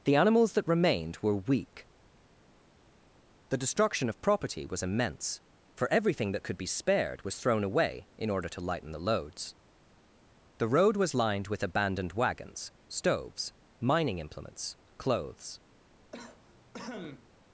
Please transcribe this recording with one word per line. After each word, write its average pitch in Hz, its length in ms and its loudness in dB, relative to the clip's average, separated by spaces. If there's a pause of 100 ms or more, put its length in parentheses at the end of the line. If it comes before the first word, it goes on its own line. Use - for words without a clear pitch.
The 139 120 4
animals 214 380 6
that - 140 0
remained 151 540 2
were 107 140 4
weak. 101 520 -2 (1600)
The 131 80 0
destruction 135 520 0
of - 140 -4
property 196 440 0
was 90 160 -6
immense, 95 600 -2 (340)
for - 160 0
everything 165 400 2
that 95 120 -4
could 98 120 -4
be 92 100 -6
spared 101 600 0
was 98 120 -6
thrown 110 280 2
away 98 420 -2 (100)
in 110 120 -2
order 95 180 0
to 92 140 -8
lighten 87 300 -4
the 78 80 -8
loads. 87 560 -4 (1000)
The 113 120 0
road 196 260 6
was 196 180 0
lined 104 360 0
with 104 140 -2
abandoned 95 500 0
wagons, - 580 -4 (160)
stoves, - 640 -4 (300)
mining 127 380 2
implements, - 580 -12 (200)
clothes. 92 600 -4 (1900)